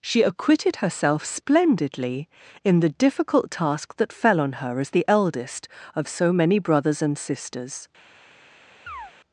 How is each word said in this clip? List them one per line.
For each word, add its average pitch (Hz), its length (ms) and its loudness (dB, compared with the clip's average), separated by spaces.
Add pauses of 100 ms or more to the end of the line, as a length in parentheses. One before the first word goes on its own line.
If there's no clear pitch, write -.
She - 220 0
acquitted 302 540 2
herself 151 460 -2
splendidly 160 1040 0 (360)
in 180 160 4
the 165 100 4
difficult 269 600 0
task 151 460 -4
that 151 140 -2
fell 208 280 2
on 139 140 0
her 123 260 -6
as 139 100 -4
the 175 180 2
eldest 180 600 0 (280)
of 151 120 -4
so 175 260 0
many 175 240 4
brothers 151 460 0
and 147 140 -2
sisters. - 720 -10 (1400)